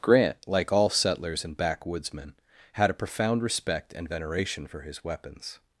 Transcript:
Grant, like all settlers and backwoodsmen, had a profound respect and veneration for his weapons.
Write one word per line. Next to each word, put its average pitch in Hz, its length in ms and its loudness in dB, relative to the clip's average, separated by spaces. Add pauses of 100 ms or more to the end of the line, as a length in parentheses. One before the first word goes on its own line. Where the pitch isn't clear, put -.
Grant, 113 360 6 (100)
like 92 240 0
all 104 180 6
settlers 82 560 -2
and 78 100 -10
backwoodsmen, 80 760 -6 (400)
had 104 160 4
a 92 60 0
profound 113 480 -2
respect - 500 -4
and 82 160 -10
veneration 82 560 -4
for 76 160 -14
his 76 220 -14
weapons. - 560 -10 (200)